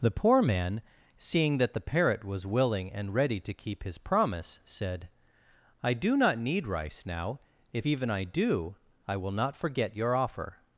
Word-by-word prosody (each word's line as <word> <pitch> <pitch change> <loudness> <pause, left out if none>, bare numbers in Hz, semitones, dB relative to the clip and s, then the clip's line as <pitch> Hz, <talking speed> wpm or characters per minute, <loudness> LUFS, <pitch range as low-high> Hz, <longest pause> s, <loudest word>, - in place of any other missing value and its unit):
The 115 - +4
poor 245 - +6
man, 95 - +1 0.4
seeing 150 -5 +3
that 125 -2 +3
the - - -3
Parrot 165 -8 +2
was 100 -1 -5
willing 105 -3 +1
and 100 -1 -6
ready 125 -4 +2
to 105 +3 -7
keep 105 0 -8
his 95 -4 -8
promise, 85 -1 +1
said: 90 -1 -6 0.8
"I 120 - +3
do 215 - +2
not 245 - +5
need 150 +13 0
rice 80 -5 -5
now. 95 +8 -5 0.3
If 115 +3 -3
even 140 -5 +1
I 100 -3 -1
do, 90 0 0 0.3
I 100 - -2
will 95 +1 -4
not 130 +7 -1
forget 125 -10 -2
your 120 +3 +2
offer." 130 -1 -2
110 Hz, 180 wpm, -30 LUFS, 95-130 Hz, 0.8 s, poor